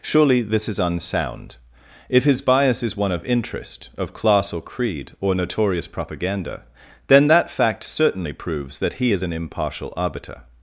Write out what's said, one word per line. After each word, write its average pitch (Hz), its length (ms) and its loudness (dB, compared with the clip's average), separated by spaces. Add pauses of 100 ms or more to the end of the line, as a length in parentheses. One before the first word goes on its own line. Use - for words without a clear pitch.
Surely 139 400 4
this 107 280 0
is 104 100 -2
unsound. 80 760 -2 (520)
If 127 140 4
his 139 180 4
bias 131 420 2
is 110 140 -2
one 98 140 2
of 87 140 -2
interest, - 720 -4
of 90 160 -4
class, 101 380 2
or 85 100 -4
creed, 90 600 -6
or 98 120 2
notorious 92 540 0
propaganda, 90 760 -6 (460)
then 139 200 6
that 160 220 4
fact 113 340 0
certainly 92 500 -2
proves 73 460 -6
that 90 140 0
he 123 220 0
is 92 140 0
an 87 100 -4
impartial 78 640 -4
arbiter. 80 460 -6 (200)